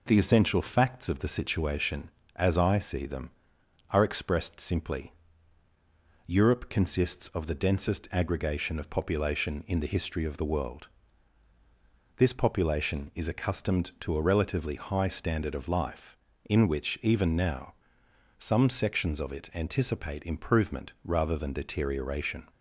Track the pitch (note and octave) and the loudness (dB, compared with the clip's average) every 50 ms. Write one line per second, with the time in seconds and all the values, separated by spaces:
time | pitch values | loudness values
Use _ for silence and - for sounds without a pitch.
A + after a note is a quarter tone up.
0 | _ - A2 G#2 F#2 - A#2+ A2+ G2 - - F2+ - - - B2 B2+ B2 - - | _ 6 6 6 6 6 6 6 6 6 2 0 0 2 2 2 2 2 0 -8
1 | - - D#2+ - - D#2 - - D#2 - - F2 D#2+ D2 D2 D2 - - E2 C#2+ | -4 -4 -4 -2 -4 -4 -4 -4 -4 -2 -2 -2 -2 -2 -2 -2 -2 -4 -4 -6
2 | - - _ _ _ _ _ - F2+ F#2 D#2+ F2 F2 F#2 G2+ G2+ - - - C2 | -8 -12 _ _ _ _ _ 2 2 4 6 6 4 6 4 2 0 -2 -4 -6
3 | C#2 C#2 C#2 C2 - - _ _ _ _ _ _ _ _ _ _ _ _ - G2 | -6 -6 -8 -8 -10 -12 _ _ _ _ _ _ _ _ _ _ _ _ 4 4
4 | G#2+ G2 - - - - F2+ E2 - - - - - - F2+ E2 - - D2+ C2+ | 4 4 2 -4 0 0 0 0 0 -4 -8 -6 -4 -2 -2 -2 -2 -4 -6 -6
5 | C#2+ - - _ _ _ _ _ _ _ _ _ _ _ _ _ _ _ _ _ | -6 -12 -20 _ _ _ _ _ _ _ _ _ _ _ _ _ _ _ _ _
6 | _ _ _ _ _ - F2 G2 G#2 A#2 B2 A#2+ - - - G2 F#2 - - F2+ | _ _ _ _ _ 0 4 6 6 6 4 2 -2 -2 0 2 2 2 2 0
7 | F2+ - - - - - - F2 D#2 D#2+ D#2+ C#2 - F#2 F#2+ F#2+ - - G2 - | 0 0 0 -6 -6 -6 -6 -6 -4 -4 -4 0 2 2 2 2 0 -2 -2 -4
8 | - - - F2+ F2 D#2 F2 D2+ - D2+ D2 D2+ - - D#2+ D#2 D2+ - - - | -6 -4 -2 -2 0 0 0 -2 0 -2 -2 -4 -4 -4 -4 -6 -6 -2 -4 -4
9 | - - E2 D2+ D2+ D2 D2 - - - D2+ D2+ - - F2+ D#2+ D2+ D2+ - F2+ | -2 -2 -2 -2 0 -2 -2 -2 -4 -4 -6 -8 -4 -2 -2 -2 -2 0 -2 -2
10 | - - - F2 D#2+ D#2 C#2 - E2 D2 D#2 D2 C2+ A#1+ B1+ - - - _ _ | -2 -2 -4 -4 -4 -4 -4 -4 -4 -2 -2 -2 -2 -4 -8 -14 -18 -20 _ _
11 | _ _ _ _ _ _ _ _ _ _ _ _ _ _ _ _ _ _ _ _ | _ _ _ _ _ _ _ _ _ _ _ _ _ _ _ _ _ _ _ _
12 | _ _ _ - C3 B2+ - - - A2+ - G2+ F2 D#2 D2+ D2+ D2 - - D2 | _ _ _ 2 2 2 4 2 0 2 2 2 2 2 2 0 -2 -2 -4 -6
13 | C#2+ - _ F2+ E2 D#2+ D#2 - - - F#2 - - - F#2+ F2+ E2+ - - _ | -8 -8 _ -6 -6 -6 -6 -4 -4 -4 -4 -2 -2 0 0 2 0 -2 -8 _
14 | - - D#2+ D2+ D#2 F2 G2 G#2 F#2+ - - F2 D2 D2+ C#2+ - - - G2 F#2+ | -6 -2 -2 0 2 4 4 4 2 2 -2 -4 -4 -4 -8 -8 -6 -4 -2 0
15 | F#2+ F#2 - - - F2 D#2+ D#2 D2+ D2+ C#2+ C#2+ C#2+ D#2+ F2+ F2+ D2 A#1+ - - | 0 0 -2 -2 -2 -2 -2 -2 -2 -4 -4 -6 -4 -2 -2 -2 -2 -4 -6 -14
16 | - - - _ _ _ _ _ _ - G#2+ A2 A2 F2+ D2+ D2 - - - - | -20 -20 -20 _ _ _ _ _ _ 2 4 4 6 4 2 0 -2 -6 -6 -2
17 | - A2 A2+ G2+ G2 E2+ E2 E2 F2+ F2 C#2+ C2 C2+ - - _ _ _ _ _ | 2 2 2 4 2 2 2 2 2 0 0 -4 -10 -16 -20 _ _ _ _ _
18 | _ _ _ _ _ _ _ _ - - G#2+ A2+ C3 B2+ - - A2 G#2 - - | _ _ _ _ _ _ _ _ -2 0 2 4 4 2 2 0 -2 -2 -2 -2
19 | - F2 D2+ C#2+ D2+ C2+ C#2 D2 - - - E2+ D#2+ D#2+ - - B2+ - A2+ - | -2 -2 -2 -2 -4 -6 -6 -10 -12 -10 -6 -6 -6 -2 -2 -2 0 0 -2 -4
20 | - D#2 D2 D2 - F2 D#2+ - - - A#2 A2+ G#2 - - B1+ - - - _ | -4 -8 -8 -8 -6 -6 -8 -6 0 2 4 4 4 2 -4 -10 -10 -12 -20 _
21 | _ F#2 E2+ E2 D#2+ D#2 E2 D2 D2+ C#2+ C2+ C#2+ C#2 - - - C#2+ C#2 C#2 C2+ | _ 0 0 2 2 2 0 -2 -2 -4 -4 -6 -6 -4 -4 -2 -2 -2 -2 -4
22 | C2 C2 C#2+ D2 - - - C2+ - - _ _ | -4 -4 -4 -4 -4 -6 -8 -10 -14 -18 _ _